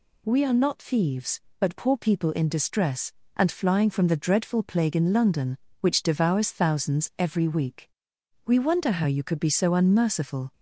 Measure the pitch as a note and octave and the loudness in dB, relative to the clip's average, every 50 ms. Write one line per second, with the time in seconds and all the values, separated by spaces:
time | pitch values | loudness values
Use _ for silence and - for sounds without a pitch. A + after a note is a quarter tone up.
0 | _ _ _ _ _ G#3+ A#3+ C4+ C#4+ C4+ B3 A#3+ C4 D4 C#4+ - - - B3+ A#3 | _ _ _ _ _ -2 0 0 2 2 2 2 2 0 -2 -6 -6 -2 0 0
1 | F#3 D3 C3 B2+ B2 - - - _ - - _ G3 F3+ - - - B3+ C4+ - | 0 0 -2 -4 -6 -8 -10 -10 _ -20 -4 _ -2 -2 -2 -2 0 0 0 0
2 | - A3 G#3 - - D#3+ - - D#3+ D#3 D3+ D#3 - - - A3 F#3 D3 C3 B2+ | 2 0 0 2 0 -2 0 0 -2 0 0 -2 -4 -4 -2 0 0 0 -2 -4
3 | - - _ - - - _ - F#3+ F3 - - - F#3 F#3 G3+ G#3+ G#3+ - - | -8 -12 _ -18 -20 -14 _ 0 0 0 0 -2 0 0 2 2 2 0 2 0
4 | F3+ E3+ E3+ D3+ - F3 F#3+ A3 - - - A3+ G3+ - - F3 E3 D#3 D#3 E3 | 2 2 0 0 0 0 0 0 0 -2 -4 -4 -4 -2 -2 0 0 0 0 0
5 | E3+ F3 G3 A#3 A#3+ G#3 D#3+ D3+ C3 B2+ C3 - - - - _ - F#3 - - | 0 2 2 2 2 2 0 0 -4 -4 -6 -8 -12 -20 -12 _ -2 0 0 0
6 | - E3 D#3 D3 E3 E3 F3+ G#3 A3 - - - F3+ D#3+ D#3 D3 - - C#3 D3+ | 0 -2 0 2 2 2 2 0 -2 -4 -2 0 0 0 2 0 -2 -2 -2 -2
7 | - - _ - F3+ E3 - E3+ E3 D#3+ D3+ E3+ C#3 B2+ - - - _ _ _ | -2 -6 _ -4 -4 -2 0 -2 -2 0 0 -2 -2 -2 -6 -12 -20 _ _ _
8 | _ _ _ _ _ _ _ _ _ - B3 B3+ B3 D4+ E4+ F4+ - B3+ F#3+ E3+ | _ _ _ _ _ _ _ _ _ 0 2 2 2 2 0 0 0 0 0 0
9 | D#3 C#3+ C#3 C#3+ C#3 - E3+ D3 - D#3 - - F#3 F3 F3 F3+ F#3 F#3 G3 A3 | 0 0 0 -2 -2 -4 -4 -2 -2 -2 0 0 0 2 2 4 4 4 4 4
10 | A#3+ A3 - - C#3 - - C3 C3 C3+ _ _ | 2 0 -2 -4 -6 -6 -6 -8 -8 -8 _ _